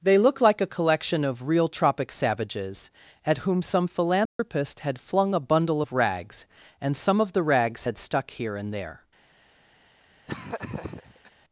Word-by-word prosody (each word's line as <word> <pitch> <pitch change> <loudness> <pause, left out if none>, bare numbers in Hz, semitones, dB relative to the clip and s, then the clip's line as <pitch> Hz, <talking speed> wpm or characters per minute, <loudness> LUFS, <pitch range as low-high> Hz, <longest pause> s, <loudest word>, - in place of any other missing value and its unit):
They 195 +1 +7
look 260 +6 +4
like 215 -3 +6
a 195 - +2
collection 165 -2 +1
of 130 -1 -4
real 165 +1 +4
tropic 140 -4 0
savages 100 -3 -4 0.3
at 155 0 +1
whom 185 -1 0
some 180 0 0
philanthropist 180 -2 -1
had 140 -4 -5
flung 195 +7 +1
a - - +3
bundle 155 +2 +2
of 150 - -2
rags 95 -8 -1 0.3
and 140 0 -2
some 195 +8 +2
of 205 -4 0
the 190 - +2
rags 125 -5 +2
had 120 -4 -3
stuck 140 +3 -3
here 110 -4 -6
and 105 +1 -7
there. 100 -3 -9
155 Hz, 150 wpm, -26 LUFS, 125-185 Hz, 0.3 s, They